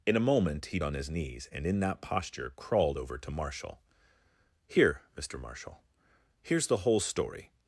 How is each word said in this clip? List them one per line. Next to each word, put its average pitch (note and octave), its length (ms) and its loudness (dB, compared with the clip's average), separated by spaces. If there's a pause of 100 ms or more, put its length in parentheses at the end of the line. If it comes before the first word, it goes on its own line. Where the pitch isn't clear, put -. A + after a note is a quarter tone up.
In G#2+ 100 4
a A#2 140 4
moment F2 380 2
he F#2+ 160 -4
on C#2+ 120 -2
his C#2 140 -6
knees, C#2+ 440 -6
and C#2+ 120 -8
in G2 140 2
that F#2+ 220 -2
posture - 560 -6
crawled D2+ 420 2
over B1+ 220 -8
to - 120 -10
Marshall: C#2+ 520 -8 (840)
"Here, G2 360 4 (120)
Mister - 220 -10
Marshall - 460 -14 (580)
here's E3 280 0
the G#2 180 4
whole A2 140 6
story. - 500 -4 (160)